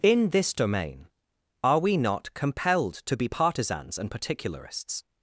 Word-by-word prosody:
In 220 +1 +7
this 195 0 +3
domain 80 -11 -2 0.6
are - - +6
we 195 +5 +3
not 110 - -1
compelled 170 +5 +1
to 135 - 0
be 120 -2 -2
partisans 160 - -1
and - - -5
particularists? - - -6
150 Hz, 140 wpm, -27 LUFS, 110-185 Hz, 0.6 s, In